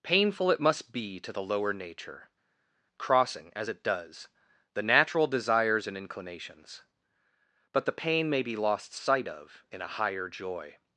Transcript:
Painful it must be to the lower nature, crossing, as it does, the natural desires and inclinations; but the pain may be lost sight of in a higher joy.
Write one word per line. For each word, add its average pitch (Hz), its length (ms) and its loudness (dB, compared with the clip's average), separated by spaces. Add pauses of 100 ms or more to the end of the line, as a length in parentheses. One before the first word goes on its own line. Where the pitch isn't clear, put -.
Painful 196 460 4
it 180 100 4
must 151 320 4
be 104 280 -6
to - 120 -10
the 98 120 -4
lower 101 300 0
nature, 85 560 -12 (680)
crossing, 123 580 2
as 107 140 -4
it 104 160 -8
does, 87 440 -4 (460)
the 104 80 -2
natural 147 460 4
desires 113 580 2
and 98 100 -6
inclinations; 87 880 -12 (880)
but 135 140 0
the 147 60 0
pain 160 360 0
may 139 140 2
be 117 140 -4
lost 104 360 0
sight 135 360 0
of 76 420 -14
in 95 100 -12
a 87 140 -8
higher 98 340 -2
joy. 87 520 -10 (180)